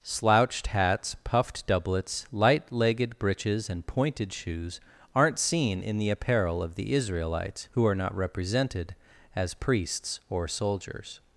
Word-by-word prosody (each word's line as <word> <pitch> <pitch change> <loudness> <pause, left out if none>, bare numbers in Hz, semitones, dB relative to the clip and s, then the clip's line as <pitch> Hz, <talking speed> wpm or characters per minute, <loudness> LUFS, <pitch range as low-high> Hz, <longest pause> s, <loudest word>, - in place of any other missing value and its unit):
Slouched 110 +2 +4
hats, 95 0 +1
puffed 120 +1 0
doublets, 95 -1 -1
light 120 +8 +5
legged 115 0 +1
breeches 105 0 -1
and 85 -2 -6
pointed 130 -7 -1
shoes 85 -1 -7 0.4
aren't - - +5
seen 120 - +2
in 105 -1 -3
the 105 0 0
apparel 95 -5 +1
of 80 +1 -6
the - - -4
Israelites 90 -7 -2
who 120 -2 +3
are 100 -2 +4
not 95 +1 -3
represented 95 0 -2 0.4
as 90 -1 -2
priests 105 -3 -1
or 85 -3 -3
soldiers. 100 +2 -4
100 Hz, 135 wpm, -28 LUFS, 90-115 Hz, 0.4 s, light